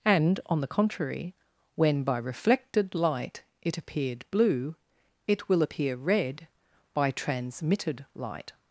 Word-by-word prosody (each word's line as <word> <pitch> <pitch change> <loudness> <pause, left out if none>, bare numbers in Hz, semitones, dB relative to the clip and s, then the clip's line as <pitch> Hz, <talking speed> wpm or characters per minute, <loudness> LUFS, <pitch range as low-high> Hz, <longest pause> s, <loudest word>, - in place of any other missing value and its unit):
And, 185 -3 +6
on 165 -3 +1
the 135 - -2
contrary, 180 -2 -1 0.4
when 150 -3 +4
by 135 -2 +1
reflected 210 - +1
Light 160 -7 -1 0.2
it 170 -1 -2
appeared 135 -6 -4
blue, 165 - +3 0.5
it 205 -1 +1
will 180 -4 +5
appear 140 -4 0
red 165 -1 0 0.5
by 140 -2 +2
transmitted 140 +4 -2
Light. - - -8
155 Hz, 125 wpm, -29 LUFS, 135-190 Hz, 0.5 s, And